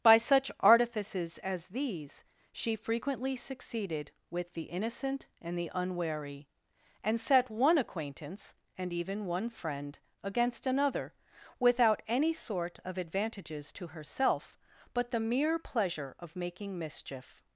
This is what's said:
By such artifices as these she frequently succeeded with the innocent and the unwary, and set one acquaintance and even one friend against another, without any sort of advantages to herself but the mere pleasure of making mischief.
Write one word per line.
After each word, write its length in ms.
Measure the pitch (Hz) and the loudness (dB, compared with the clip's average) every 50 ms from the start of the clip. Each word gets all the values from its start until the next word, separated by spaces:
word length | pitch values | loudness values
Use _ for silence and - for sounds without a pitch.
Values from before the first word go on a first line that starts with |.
| _ | _
By 140 | 233 226 | 10 8
such 340 | 226 - - 277 269 - - - - | 8 8 6 4 4 4 0 -6 4
artifices 760 | - 202 233 240 240 233 - 214 196 - - 185 170 165 - - | 8 8 8 8 6 0 -2 -6 -6 -4 -4 -4 -4 -4 -6 -8
as 280 | - 190 190 175 - | -6 -4 -4 -4 -6
these 560 | - 180 254 294 262 196 160 147 139 - - - _ _ _ _ _ | -8 -6 -4 -4 -2 -4 -6 -8 -10 -14 -18 -20 _ _ _ _ _
she 240 | _ - - 226 220 | _ -4 -2 -2 -2
frequently 600 | 220 - - 226 233 - 285 269 202 247 269 269 | -2 -2 -2 -2 0 0 -2 -2 -2 -2 -4 -4
succeeded 760 | 240 - - 269 262 - - - 226 208 175 165 151 147 - _ _ _ _ | -4 -6 -10 -10 -10 -8 -6 -4 -4 -2 -2 -2 -4 -4 -8 _ _ _ _
with 240 | 170 175 175 - _ | -4 -4 -4 -4 _
the 100 | 165 160 | -8 -8
innocent 640 | - 165 180 208 233 233 - - 269 269 269 - _ _ _ | -4 -4 -4 -2 -4 -4 -4 -2 -2 -2 -4 -6 _ _ _
and 160 | - 170 175 | -6 -4 -2
the 140 | 175 175 - - | -2 -2 -2 -2
unwary, 720 | 185 180 185 180 175 170 160 156 151 147 143 143 139 143 _ _ _ _ _ _ _ _ _ _ _ - | -2 -2 -2 -2 -2 -2 -2 -2 -4 -4 -8 -10 -12 -14 _ _ _ _ _ _ _ _ _ _ _ -2
and 160 | 208 226 226 | -2 -2 0
set 300 | - - 277 262 247 247 | 2 4 4 4 4 2
one 280 | 220 220 247 302 349 | 0 2 4 4 6
acquaintance 800 | 311 233 - - 175 151 143 139 - 156 143 185 - - - - _ _ _ _ | 4 2 0 -4 -6 -6 -6 -8 -8 -8 -8 -8 -10 -12 -16 -18 _ _ _ _
and 140 | - 185 180 | -4 -4 -2
even 340 | 175 170 170 180 196 214 208 | -2 -2 -2 -2 -4 -4 -2
one 240 | 180 170 185 220 233 | -2 -2 -2 -2 -4
friend 500 | - - - 160 143 143 147 143 147 - _ _ _ _ - | -6 -4 -4 -4 -4 -2 -4 -6 -8 -12 _ _ _ _ -8
against 420 | 196 196 240 240 247 240 - - | -2 0 2 2 2 0 -2 -2
another, 480 | 262 254 269 285 277 214 151 131 147 _ _ _ _ - - - - - _ | 0 2 2 2 2 2 0 -4 -4 _ _ _ _ -20 -20 -20 -20 -6 _
without 420 | 247 240 240 - 240 220 214 - - | 4 4 6 6 4 4 4 2 0
any 260 | - 233 262 302 330 311 | -2 0 2 2 2 0
sort 460 | - - - 208 180 170 175 - - - | -2 -4 -4 -2 -2 -2 -4 -6 -8 -8
of 140 | 185 175 | -6 -4
advantages 760 | 185 175 160 - 196 214 226 - 202 160 - 156 147 147 - - | -4 -4 -2 -2 -2 -2 -2 -4 -8 -10 -8 -8 -8 -8 -10 -10
to 140 | - 185 | -10 -10
herself 720 | 151 151 160 147 - - - 269 240 160 143 - - - _ _ _ - - - - _ | -8 -8 -10 -10 -8 -2 2 2 2 2 2 -2 -14 -20 _ _ _ -20 -20 -20 -4 _
but 180 | 240 240 240 | -2 -2 0
the 80 | - 226 | 0 -2
mere 380 | 220 226 240 262 294 311 330 | 0 0 2 2 2 2 0
pleasure 580 | 330 - - - 247 202 175 - - 143 135 - - | -2 -4 -2 0 0 0 0 -2 -4 -6 -8 -8 -12
of 160 | 175 160 - | -12 -10 -6
making 420 | 180 175 175 170 - 208 202 190 | -6 -6 -6 -6 -6 -8 -6 -4
mischief. 640 | 175 165 151 - - - - 139 127 - - - - _ _ _ | -4 -6 -6 -8 -10 -10 -8 -10 -10 -10 -14 -20 -20 _ _ _